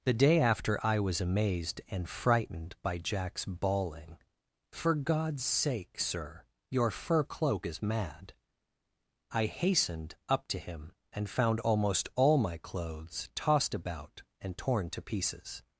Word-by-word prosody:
The 125 - +3
day 140 +8 +7
after 110 -5 +2
I 110 -1 +3
was 95 -4 0
amazed 90 -2 0
and 90 -4 -4
frightened 100 -8 +1
by 85 - -2
Jack's 95 +1 -3
bawling, 90 -4 -3 0.5
"For 165 0 +1
God's 155 -1 0
sake, 125 - +1
sir, - - -3 0.3
your 120 -3 +3
fur 160 +7 +1
cloak 135 - -1
is 85 +3 -6
mad!" 95 -5 -3 1.0
I 115 -1 +1
hastened 90 - +1
up - - +1
to - - -1
him, 85 0 -10 0.2
and 105 0 -4
found 115 +1 +2
almost 105 -5 +2
all 140 +4 +6
my 95 - +1
clothes 80 -1 -7
tossed 150 -2 +3
about 85 -4 -7 0.2
and 95 -2 -7
torn 110 -10 0
to - - -6
pieces. - - -3
105 Hz, 140 wpm, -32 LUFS, 85-125 Hz, 1.0 s, day